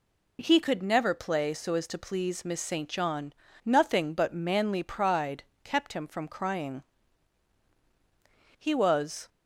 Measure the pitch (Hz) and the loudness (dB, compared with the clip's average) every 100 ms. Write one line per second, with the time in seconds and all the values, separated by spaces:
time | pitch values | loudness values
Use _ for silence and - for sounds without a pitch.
0 | _ _ _ - - 330 277 214 190 233 | _ _ _ -10 4 4 4 -2 2 2
1 | 233 170 - 156 147 156 - 170 160 170 | 2 -2 0 0 0 -4 -2 -2 -2 -10
2 | - 190 180 180 175 170 - 170 151 - | -6 -2 -2 -4 -6 -6 -4 -6 -4 -4
3 | 175 151 143 _ _ - 226 262 320 202 | -2 -4 -8 _ _ -8 4 4 6 2
4 | 156 165 165 170 170 196 214 190 165 - | 0 0 0 0 0 0 0 -2 -4 -2
5 | 196 175 147 139 - _ - 285 - 180 | 0 2 -2 -8 -16 _ -2 -2 -2 -10
6 | 151 - 156 - 190 190 139 131 - _ | -8 -8 -10 -6 -4 -4 -6 -10 -14 _
7 | _ _ _ _ _ _ _ _ _ _ | _ _ _ _ _ _ _ _ _ _
8 | _ _ _ _ _ _ 302 294 185 151 | _ _ _ _ _ _ -2 4 4 4
9 | 151 - - _ | 2 -8 -16 _